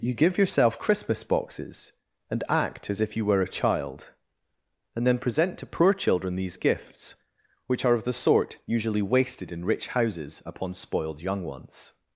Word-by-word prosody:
You 125 +1 -2
give 175 - +2
yourself 135 - +4
Christmas 205 - +3
boxes, - - -1 0.3
and - - -4
act - - -1
as 100 +1 +1
if 110 -1 -2
you 110 - -2
were 100 -2 +2
a - - -4
child, - - -3 0.8
and 120 +1 -2
then 125 0 +3
present 160 +9 +1
to - - -3
poor 185 +4 +3
children 95 - -1
these 95 -1 +1
gifts, - - -1 0.5
which 125 0 +1
are 120 - +5
of 115 -2 -1
the 125 - -2
sort 125 +1 +4
usually 110 -2 -1
wasted 130 +4 +1
in 85 0 -8
rich 110 +5 -1
houses 105 - 0
upon 95 -1 -8
spoiled 80 -4 -1
young 95 +1 -4
ones. 70 -5 -6
115 Hz, 175 wpm, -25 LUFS, 95-125 Hz, 0.8 s, are